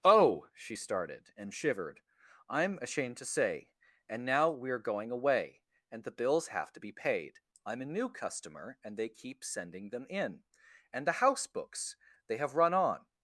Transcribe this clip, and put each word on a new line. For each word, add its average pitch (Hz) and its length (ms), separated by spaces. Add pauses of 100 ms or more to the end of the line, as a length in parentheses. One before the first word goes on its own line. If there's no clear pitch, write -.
"Oh!" 185 520
she - 220
started 80 600
and 101 180
shivered. 98 460 (480)
"I'm 175 300
ashamed 123 400
to - 80
say. 98 480 (340)
And 113 160
now 143 260
we 131 200
are 127 80
going 110 340
away, 123 480 (320)
and 113 120
the - 140
bills 139 300
have 85 240
to - 80
be 104 100
paid. 92 500 (260)
I'm 117 160
a 131 40
new 202 220
customer, 90 760
and 104 140
they 110 140
keep - 340
sending 92 460
them 123 180
in. 160 360 (500)
And 135 120
the 165 140
house 262 280
books! - 500 (300)
They 113 100
have 139 180
run 165 160
on. 165 360 (160)